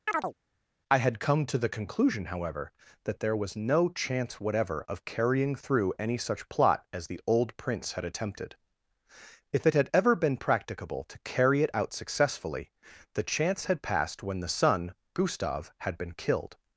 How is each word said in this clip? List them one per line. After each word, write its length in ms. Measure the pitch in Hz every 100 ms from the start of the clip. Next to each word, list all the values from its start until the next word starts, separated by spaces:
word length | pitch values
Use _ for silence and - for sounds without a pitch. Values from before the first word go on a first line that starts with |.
| - 320 190 - _ _ _ _ _
I 60 | 135
had 220 | 127 113
come 280 | - 151 143
to 100 | 127
the 160 | 113
conclusion, 520 | - 101 - 269 120 87
however, 460 | 90 85 73 69 _ - _ -
that 140 | 101
there 160 | 110 110
was 200 | 101 107
no 340 | 110 156 175
chance 500 | 175 - 127 123 -
whatever 440 | 104 107 92 76
of 200 | - 90
carrying 520 | - - 117 131 139 131
through 400 | - 131 95 -
any 180 | 110 120
such 320 | - 104 -
plot 380 | - 123 76 _
as 140 | 90 85
the 120 | 87 -
old 320 | 117 117 -
Prince 360 | - 104 -
had 120 | - 85
attempted. 500 | - 107 - - - _ _ _ _ _ - - - _
If 140 | 135 160
it 80 |
had 160 | 151 135 175
ever 180 | 220
been 240 | 208 156 127
practicable 680 | - 117 - 98 85 69 -
to 120 | -
carry 400 | - - 131 139
it 80 | 156
out 180 | 107 101
successfully, 760 | - - - 139 - 82 69 69 _ - - -
the 100 | -
chance 420 | - - 160 196 -
had 160 | 175
passed 400 | - 90 76 -
when 200 | 98 95
the 140 | 87 -
son, 380 | 156 95 87 - _ -
Gustav, 560 | 185 - 82 71 80 _
had 200 | 101 85
been 180 | 87
killed. 420 | - - 110 - - _